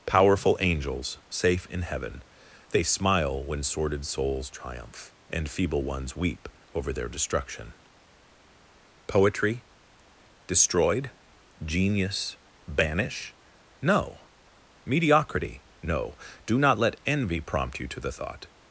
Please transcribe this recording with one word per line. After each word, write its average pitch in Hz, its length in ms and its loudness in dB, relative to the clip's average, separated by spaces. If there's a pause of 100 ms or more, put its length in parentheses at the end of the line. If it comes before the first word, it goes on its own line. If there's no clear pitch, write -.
Powerful 98 540 6
angels, 69 600 -2 (100)
safe 90 380 0
in 90 160 -6
heaven! 64 400 -8 (480)
they - 120 2
smile 82 600 2
when 73 200 -4
sordid 73 420 -2
souls 67 440 -2
triumph, - 640 -14 (160)
and 80 200 -4
feeble 76 340 0
ones 67 320 -6
weep - 340 -2 (240)
over 76 180 -2
their 62 180 -6
destruction. - 640 -4 (1300)
Poetry 104 580 2 (800)
destroyed? 90 640 2 (540)
Genius 95 720 0 (300)
banish? - 680 -2 (460)
No! 175 380 0 (680)
Mediocrity, 147 800 2 (180)
no: 60 320 -2 (300)
do 117 140 2
not 135 200 6
let 110 260 2
envy 117 360 0
prompt 65 380 -4
you 64 80 -6
to - 140 -10
the 64 100 -4
thought. - 360 -12 (240)